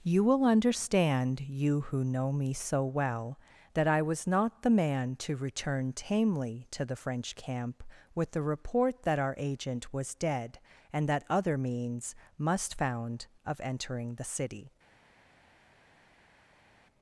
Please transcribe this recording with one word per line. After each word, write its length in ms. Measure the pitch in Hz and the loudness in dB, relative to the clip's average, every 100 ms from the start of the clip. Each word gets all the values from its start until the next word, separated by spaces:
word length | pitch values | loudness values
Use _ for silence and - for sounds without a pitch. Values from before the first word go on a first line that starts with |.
You 200 | 175 180 | 4 4
will 220 | 214 269 | 6 6
understand, 960 | 262 220 240 233 - 196 165 131 127 131 | 6 6 4 0 2 4 4 4 2 -2
you 400 | 139 139 147 147 | -4 0 2 2
who 220 | 139 135 | 0 -2
know 280 | 131 127 131 | 0 0 0
me 220 | 143 135 | 0 -2
so 300 | 135 - 143 | -4 -2 0
well, 540 | 135 139 135 117 113 139 - - - | 0 0 0 -2 -6 -12 -18 -20 -4
that 120 | 160 156 | 0 4
I 160 | 156 | 4
was 240 | 156 160 - | 2 -2 0
not 360 | 185 226 - | 2 2 2
the 80 | 247 | 4
man 460 | 220 156 135 127 131 | 6 4 2 -2 -4
to 200 | - 139 | -4 -4
return 560 | 135 - 151 135 131 | -4 -4 -2 -2 -2
tamely 720 | - - 208 220 160 123 117 123 | -6 -2 2 2 2 -2 -6 -12
to 160 | - 127 | -6 -4
the 100 | |
French 420 | 127 - 123 - | -4 -4 -4 -6
camp 480 | - - 127 123 - - - - | -10 -6 -4 -6 -8 -16 -18 -8
with 200 | - 160 | -4 -2
the 100 | 165 | 0
report 580 | 147 151 - 240 254 247 | -2 -2 -2 2 2 0
that 140 | 170 147 | 0 2
our 160 | 135 - | 0 -2
agent 520 | 143 139 135 123 - | -4 -4 -4 -6 -4
was 220 | 135 131 | -6 -6
dead 460 | - 165 135 120 - - - - | -4 -2 -2 -4 -14 -20 -20 -6
and 160 | 151 151 | -2 0
that 160 | 143 - | 0 0
other 260 | 180 185 139 | 0 2 0
means 560 | 131 123 120 120 - - - - | 0 -2 -4 -4 -8 -14 -20 -4
must 420 | 151 190 - - | -2 0 -2 -2
found 500 | 139 120 117 117 - - | -2 -2 -4 -8 -10 -12
of 160 | - 147 | -8 -6
entering 540 | 131 131 - 123 120 | -4 -6 -6 -6 -6
the 100 | 120 | -8
city. 480 | 123 - 131 104 135 _ _ _ _ _ _ _ _ _ _ _ _ _ _ _ _ _ _ _ _ _ _ _ | -8 -6 -6 -6 -16 _ _ _ _ _ _ _ _ _ _ _ _ _ _ _ _ _ _ _ _ _ _ _